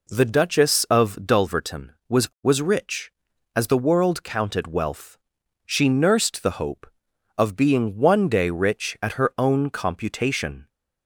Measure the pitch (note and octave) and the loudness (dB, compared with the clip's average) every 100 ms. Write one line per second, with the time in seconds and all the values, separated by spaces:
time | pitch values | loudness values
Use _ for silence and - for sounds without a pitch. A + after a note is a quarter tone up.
0 | _ G#2 B2 C#3 E3+ - D3 - - A#2 | _ 0 0 2 0 2 2 2 2 2
1 | A2 G2 G2 A2 F#2 E2+ - D2+ C2+ _ | 2 -2 0 2 2 -2 -4 -14 -16 _
2 | _ B2 A2 _ B2+ C#3 D3+ G#3 - - | _ 0 0 _ 0 0 0 -2 -4 -10
3 | - _ _ _ _ - A#2 C3 C3 F3 | -10 _ _ _ _ -4 0 0 2 2
4 | F3+ E3 - A2 G#2 G2 D#2+ E2 D#2 D2 | 2 -2 -6 -4 -4 -4 -4 -4 -4 -6
5 | - _ _ _ _ _ - - C#3 C3 | -16 _ _ _ _ _ -8 -2 0 2
6 | E3 A3+ - - G2 - D2+ C#2 - _ | 2 2 0 -4 -6 -4 -8 -8 -18 _
7 | _ _ _ - A2 F#2+ C#3+ C3+ A2+ G2 | _ _ _ -2 -2 2 2 2 0 2
8 | D3 G#3 F#3 G#2 F2 E2+ G2 - - - | 4 4 2 2 0 2 0 0 -8 -6
9 | A2 - C3 - C3 C3+ C#3 - F#2 F2 | -8 0 -2 2 0 0 -2 -4 -6 -4
10 | A2 - B2+ - D#2 C2+ C#2 _ _ _ | -8 -4 -4 -2 -8 -10 -20 _ _ _